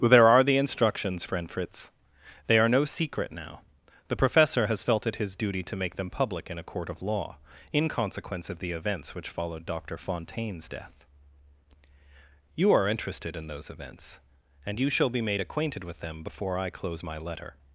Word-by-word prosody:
"There 120 Hz, -2 st, +12 dB
are 125 Hz, +3 st, +10 dB
the 135 Hz, 0 st, +5 dB
instructions, 110 Hz, -9 st, +1 dB
friend 85 Hz, -3 st, -4 dB
Fritz! -, -, -6 dB, 0.6 s
They 115 Hz, -, +8 dB
are 115 Hz, +1 st, +6 dB
no 135 Hz, +4 st, +5 dB
secret 160 Hz, -1 st, -2 dB
now. -, -, -12 dB, 0.4 s
The -, -, -1 dB
Professor 130 Hz, -4 st, +5 dB
has 110 Hz, -3 st, -1 dB
felt 115 Hz, -1 st, +2 dB
it 110 Hz, -, -1 dB
his 100 Hz, -4 st, -4 dB
duty 95 Hz, -3 st, -2 dB
to -, -, -6 dB
make 90 Hz, -2 st, -3 dB
them 95 Hz, -1 st, -4 dB
public 95 Hz, -, -3 dB
in 85 Hz, -, -7 dB
a 85 Hz, -, -9 dB
court -, -, -7 dB
of -, -, -9 dB
law, 105 Hz, -7 st, -3 dB, 0.3 s
in 150 Hz, +2 st, +3 dB
consequence 100 Hz, -, -4 dB
of 85 Hz, -, -7 dB
the 90 Hz, -, -4 dB
events 85 Hz, 0 st, -3 dB
which -, -, -7 dB
followed 85 Hz, -1 st, -6 dB
Doctor 80 Hz, -1 st, -6 dB
Fontaine's 90 Hz, 0 st, -6 dB
death. -, -, -12 dB, 1.5 s
You -, -, +4 dB
are -, -, +6 dB
interested 85 Hz, 0 st, -2 dB
in 80 Hz, -1 st, -8 dB
those 75 Hz, -1 st, -9 dB
events, -, -, -9 dB, 0.4 s
and 100 Hz, +3 st, -5 dB
you 135 Hz, +2 st, +2 dB
shall 135 Hz, -2 st, +3 dB
be 120 Hz, -1 st, -1 dB
made 100 Hz, -3 st, 0 dB
acquainted 150 Hz, -, -3 dB
with 85 Hz, -3 st, -10 dB
them 80 Hz, -1 st, -8 dB
before 95 Hz, +2 st, -4 dB
I 95 Hz, 0 st, -2 dB
close 85 Hz, -1 st, -6 dB
my 80 Hz, -, -7 dB
letter. 80 Hz, -3 st, -9 dB
95 Hz, 190 wpm, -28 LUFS, 85-115 Hz, 1.5 s, There